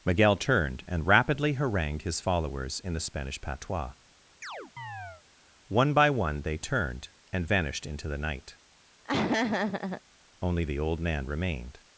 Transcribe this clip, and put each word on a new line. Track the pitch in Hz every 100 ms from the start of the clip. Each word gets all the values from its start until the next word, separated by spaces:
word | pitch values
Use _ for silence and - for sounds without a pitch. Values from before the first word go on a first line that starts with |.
Miguel | - 90 107
turned | 98 - 120 71 65 -
and | 87
rapidly | 78 107 127 143 147
harangued | 135 143 98 76 76
his | 87 80
followers | 98 87 76 67 65 -
in | 92
the | 82
Spanish | - 78 67 -
patois. | - 65 - 92 64 - _ - _ _ - - 392 960 880 807 719 - - _ - _ -
One | 98 143
by | 147 147
one | 131 82 73
they | 76 78
turned | - 131 73 62 - - _
and | 95 82
vanished | 101 73 - -
into | 73 78
the | 71
night. | 78 65 - - _ _ - _ - 277 - 220 233 208 202 196 190 180 _ _ _ _
Only | 90 85 78
the | 69
old | 78 82
man | 85 76 65
remained. | 73 92 69 62 - -